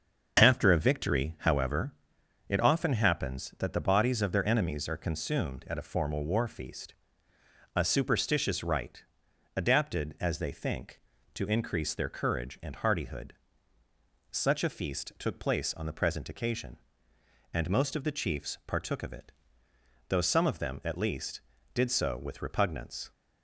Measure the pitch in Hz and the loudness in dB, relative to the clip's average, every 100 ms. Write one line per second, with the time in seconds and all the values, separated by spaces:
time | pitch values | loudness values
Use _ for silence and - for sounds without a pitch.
0 | _ _ _ - 120 123 101 85 98 143 | _ _ _ 6 6 6 6 6 4 2
1 | - 71 73 - 82 71 65 73 135 - | 0 0 0 0 2 2 2 0 -2 -6
2 | _ _ _ _ - 98 120 160 156 113 | _ _ _ _ -2 2 4 4 0 2
3 | 104 82 67 65 - - 92 87 80 98 | 2 2 -2 -4 -8 -4 -2 0 2 4
4 | 120 117 101 98 98 117 85 73 73 80 | 4 0 2 2 2 2 2 -2 -4 -4
5 | - 78 - 151 80 67 - 76 - 92 | -2 -4 -2 -2 -2 -6 -6 -6 -2 -2
6 | 76 76 76 101 120 - 64 - - _ | 0 0 0 0 -2 -6 -10 -10 -16 _
7 | _ _ _ _ _ - - 95 87 139 | _ _ _ _ _ -20 -4 0 2 2
8 | 131 110 - 151 - 87 85 76 58 - | 2 2 2 0 0 -2 0 0 -2 -14
9 | _ _ _ _ _ - 90 135 143 82 | _ _ _ _ _ -2 2 2 2 -2
10 | 76 - 90 76 76 - 139 71 - - | -2 -2 -2 0 -4 -4 -4 -4 -8 -18
11 | _ _ _ - 90 110 113 85 73 - | _ _ _ -6 0 0 0 -2 -2 -4
12 | 69 - 131 73 62 - 80 - 113 95 | -6 -2 -2 -2 -4 -8 -10 -2 0 0
13 | 64 58 57 - _ _ _ _ _ _ | -2 -8 -10 -18 _ _ _ _ _ _
14 | _ _ _ - 131 147 165 - 78 67 | _ _ _ -2 0 2 -2 -2 -4 -4
15 | - - - - 143 101 - - 80 - | -10 -4 -4 -2 0 0 -2 -4 -4 2
16 | 87 80 - - 117 113 64 65 _ _ | 0 0 -6 -4 -4 -4 -8 -14 _ _
17 | _ _ _ _ _ 85 82 104 143 160 | _ _ _ _ _ -2 2 2 2 -2
18 | 143 - 101 73 - - - 87 - 147 | -4 -2 -2 -2 -4 -12 -4 -4 -2 -6
19 | 69 58 - _ _ _ _ _ _ _ | -6 -8 -14 _ _ _ _ _ _ _
20 | _ 92 87 160 170 - 67 69 82 80 | _ 0 4 2 2 0 -4 -4 -6 -2
21 | 107 69 - - _ _ _ - 127 - | -2 -2 -8 -12 _ _ _ -2 0 0
22 | 69 62 71 - 71 - 101 73 - - | -2 -2 -6 -6 -6 0 0 0 -8 -12
23 | - _ _ _ | -14 _ _ _